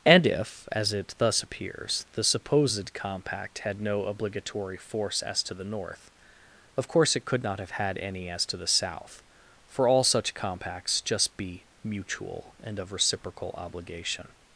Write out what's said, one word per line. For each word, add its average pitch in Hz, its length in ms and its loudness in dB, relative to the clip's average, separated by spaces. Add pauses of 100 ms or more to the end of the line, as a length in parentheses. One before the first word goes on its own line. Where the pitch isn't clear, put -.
And 170 200 12
if, - 460 0
as 107 220 0
it 98 260 -4
thus 113 240 4
appears, - 600 -6 (100)
the 113 80 -2
supposed 117 720 2
compact 95 640 -6
had 101 200 -4
no 104 260 0
obligatory 101 720 -4
force - 440 -4
as - 220 -2
to - 100 -8
the 92 100 -10
North, 95 460 -8 (680)
of 135 100 -2
course 160 280 4
it 120 100 -4
could 123 180 0
not 101 160 -2
have 95 120 -8
had 98 280 -2
any 92 300 -6
as 87 180 -2
to - 100 -8
the 85 100 -6
South, - 540 -2 (480)
for 131 180 4
all 131 160 8
such - 300 2
compacts 92 680 -4
just - 360 0
be 92 260 -8 (200)
mutual - 680 -8 (100)
and 104 160 -8
of 92 120 -8
reciprocal 90 680 -2
obligation. 85 680 -8 (300)